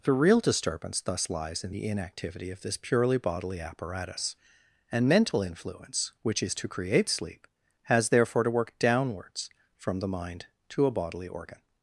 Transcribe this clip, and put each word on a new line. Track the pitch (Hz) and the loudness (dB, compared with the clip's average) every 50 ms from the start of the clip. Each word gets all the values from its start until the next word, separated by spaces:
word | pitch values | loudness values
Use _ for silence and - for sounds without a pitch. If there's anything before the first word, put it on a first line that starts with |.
| _ | _
The | - 135 | 2 4
real | 131 147 180 226 240 | 6 8 8 8 6
disturbance | - - - - - - 80 78 - 90 - - | 6 2 0 2 0 -2 -4 -4 -8 -6 -6 -4
thus | - - 92 92 - - | -4 -4 -2 -2 -2 -2
lies | 92 80 80 80 82 - - | -2 -4 -4 -6 -6 -8 -8
in | 92 | -6
the | 95 101 104 107 | -6 -6 -4 -4
inactivity | 104 104 90 95 _ - - 85 82 - 92 92 | -4 -4 -6 -6 _ -8 -8 -8 -8 -8 -10 -10
of | 92 - | -10 -10
this | - 101 104 | -8 -8 -8
purely | - - - - 120 120 127 127 | -8 -2 0 2 4 4 4 2
bodily | 127 - 90 85 87 92 92 95 87 | 2 0 -2 -2 -2 -6 -6 -6 -6
apparatus | 80 80 82 - - 82 90 92 90 85 - - - - - _ _ _ _ _ _ _ _ _ _ _ | -8 -8 -8 -8 -8 -8 -6 -6 -8 -8 -8 -8 -8 -8 -8 _ _ _ _ _ _ _ _ _ _ _
and | - 117 120 131 | 0 2 4 6
mental | 160 214 226 - - 104 | 6 4 4 4 0 -2
influence | 98 90 85 - - 92 90 - - - - - - - _ _ | -2 -2 -6 -8 -10 -10 -10 -10 -16 -8 -6 -6 -6 -6 _ _
which | _ 110 104 - | _ -2 0 0
is | 107 95 - | -2 -2 -4
to | - - - | -6 -6 -8
create | - - 92 90 107 165 214 - | -6 -6 -2 2 2 2 2 2
sleep | - - - 80 - _ - _ _ _ _ _ _ _ | -4 -4 -6 -10 -12 _ -20 _ _ _ _ _ _ _
has | _ - 123 117 113 - | _ 2 2 2 4 6
therefore | 131 120 117 - - 120 113 | 6 4 4 4 2 2 2
to | 117 | 2
work | 117 120 113 - _ _ | 2 0 -2 -2 _ _
downwards | - 117 120 127 135 131 104 90 - - _ - - - _ _ _ _ _ | 2 4 4 2 0 -2 -4 -8 -12 -12 _ -12 -12 -12 _ _ _ _ _
from | _ - 107 92 95 | _ -4 -2 -2 0
the | 101 98 | -2 -2
mind | 92 90 87 87 87 90 - _ _ _ _ _ | -4 -4 -6 -8 -10 -12 -14 _ _ _ _ _
to | - - 143 | 0 0 2
a | 135 | 2
bodily | 117 95 85 82 87 87 90 | 2 -2 -4 -4 -6 -8 -10
organ. | 90 87 85 82 - - _ _ _ _ _ | -10 -10 -12 -12 -14 -18 _ _ _ _ _